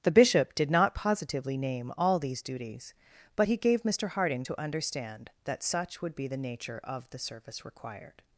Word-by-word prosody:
The 180 - +4
bishop 240 +7 +8
did 155 -1 +1
not 170 +4 +5
positively 145 -10 -2
name 130 -2 -4
all 180 0 +3
these 130 -3 -4
duties, 125 -4 -10 0.4
but 210 0 +4
he 230 +2 +2
gave 235 +1 +3
Mister 215 -1 0
Harding 165 -10 -1
to 130 - -6
understand 145 -7 -5
that - - -5
such 175 0 -2
would 170 -3 -6
be 135 - -5
the 135 0 -6
nature 120 -3 -7
of 130 -1 -9
the 130 - -12
service 115 -3 -9
required. - - -14
145 Hz, 185 wpm, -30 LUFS, 130-185 Hz, 0.4 s, bishop